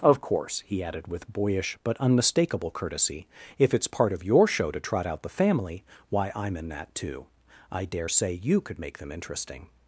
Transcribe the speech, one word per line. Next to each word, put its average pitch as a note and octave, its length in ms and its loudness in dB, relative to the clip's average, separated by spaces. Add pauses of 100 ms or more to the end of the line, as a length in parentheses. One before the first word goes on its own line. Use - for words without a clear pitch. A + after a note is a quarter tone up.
"Of C#3 200 6
course," - 440 -4
he F#2+ 180 -4
added E2 240 -8
with F2 240 -8
boyish G2+ 520 -2
but A2+ 160 -2
unmistakable B2+ 720 2
courtesy, D2+ 560 -4 (300)
"if C3+ 160 6
it's A#2 140 2
part G#2+ 260 2
of E2+ 100 -6
your C3+ 240 6
show E2 240 -2
to D#2 80 -6
trot F#2 260 -2
out D#2+ 180 -6
the - 60 -8
family, G#2+ 540 0 (260)
why G2+ 260 0
I'm G2+ 220 -4
in D#2+ 120 -8
that, D2+ 260 -10
too. C2 300 -8 (460)
I F#2 140 -4
dare E2+ 240 -4
say F#2+ 260 2
you B2 280 2
could - 180 -12
make D2 200 -10
them D2 120 -10
interesting." D2 580 -10 (180)